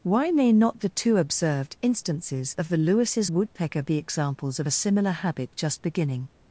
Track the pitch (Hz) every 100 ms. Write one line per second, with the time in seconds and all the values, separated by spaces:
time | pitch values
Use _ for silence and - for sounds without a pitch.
0 | 180 214 320 320 254 220 226 - 196 -
1 | 233 208 147 - 165 139 139 - 247 233
2 | - 156 - 131 135 - 160 165 160 214
3 | 233 233 190 170 214 - 160 156 143 151
4 | 156 - 143 139 139 131 147 - 208 202
5 | 196 170 185 151 127 - 156 - 175 180
6 | 151 127 131 _ _